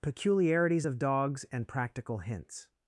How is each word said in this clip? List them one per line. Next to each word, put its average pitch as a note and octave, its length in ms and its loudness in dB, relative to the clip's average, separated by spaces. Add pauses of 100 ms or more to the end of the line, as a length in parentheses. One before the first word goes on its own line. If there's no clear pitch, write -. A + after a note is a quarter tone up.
PECULIARITIES E3+ 840 2
OF C3+ 120 -2
DOGS C3+ 540 0
AND A#2+ 160 -4
PRACTICAL A#2+ 520 -4
HINTS. F#2 500 -10 (180)